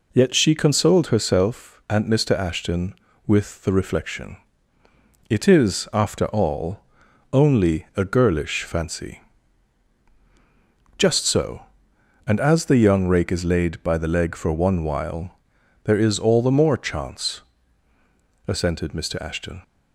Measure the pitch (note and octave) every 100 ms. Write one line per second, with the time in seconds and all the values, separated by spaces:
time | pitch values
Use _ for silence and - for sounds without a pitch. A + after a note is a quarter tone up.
0 | _ B2 C3 - - D#3 D3 C#3 D#3+ F3+
1 | D3 A2 - F#2 G2 - - _ - G#2+
2 | G#2+ A2 - G2 F#2 - - F2 F2+ -
3 | _ _ - G#2 - - - F#2+ - E2
4 | - - G#1 - _ _ _ _ _ _
5 | _ _ _ G#2+ - F3 G#2+ - - G#2+
6 | G#2 - F2+ G#2+ E2 C#2+ E2+ G2 _ _
7 | _ _ _ C3 D3 B2+ F2 D#2+ - -
8 | F#2+ B2+ B2 D2+ C#2 - - F2 D#2+ -
9 | - - _ _ _ _ _ _ _ _
10 | _ _ _ _ _ _ _ _ _ -
11 | F#3 - - F#2+ A1 A#1+ - _ _ _
12 | _ _ - G#2+ C#3+ D#3+ - C3 G#2 G2
13 | F2+ F2+ E2+ F2 F2 F2+ F2 D#2 E2+ E2
14 | D#2+ E2+ E2+ - F2 D#2+ F#2 F2+ D#2 C#2+
15 | D#2+ E2 F2 _ _ _ _ _ - G#2
16 | A2 G2+ A2 A#2 B2 C3+ D#3 A#2+ - D#2+
17 | C2+ - - - _ _ _ _ _ _
18 | _ _ _ _ - F2 F2 D#2+ D#2 D#2+
19 | - - E2 - - F2 _ _ _